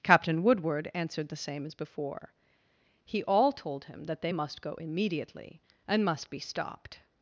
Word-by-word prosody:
Captain 170 -2 +7
Woodward 165 -10 +4
answered 165 -3 -3
the 155 - -7
same 145 -1 -6
as 155 - -9
before; 150 -2 -8 0.7
he 210 -3 -2
all 220 +9 +6
told 140 - -7
him 150 - -14
that 160 -1 -4
they 170 0 -1
must 150 -4 -3
go 150 - -6
immediately, 165 -1 -4 0.3
and 210 +1 +4
must 165 -5 -1
be - - -7
stopped. - - -7
165 Hz, 165 wpm, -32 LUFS, 150-180 Hz, 0.7 s, Captain